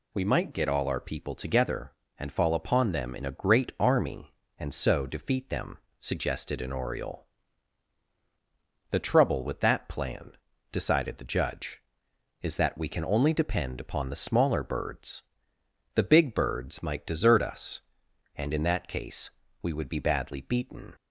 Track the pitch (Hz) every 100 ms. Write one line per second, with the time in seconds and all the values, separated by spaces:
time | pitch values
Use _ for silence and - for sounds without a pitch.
0 | _ 101 95 139 196 - 73 71 67 65
1 | - 78 - 67 82 110 127 57 67 _
2 | _ _ 71 - 82 80 - 123 120 80
3 | 62 62 69 67 95 117 131 - 110 131
4 | 78 - - _ _ _ 76 - - 78
5 | 67 73 - 131 - 67 50 50 _ _
6 | - 82 - 65 - 67 64 65 60 57
7 | 53 - _ _ _ _ _ _ _ _
8 | _ _ _ _ _ _ _ _ _ 80
9 | - 160 113 69 64 - 110 123 - -
10 | 67 53 - - _ _ _ - - 71
11 | 65 64 - 92 67 57 - - _ _
12 | _ _ _ _ 85 - 82 - 80 87
13 | 80 107 147 156 156 - 65 64 - 76
14 | 65 71 - 110 135 95 - 62 - -
15 | - - _ _ _ _ _ _ _ -
16 | 98 156 147 87 62 58 65 - 80 73
17 | - 78 113 113 - - - - _ _
18 | _ _ _ - 71 76 82 90 - 69
19 | 58 - - _ _ _ 87 73 78 76
20 | 76 71 64 69 - 123 127 117 107 -
21 | _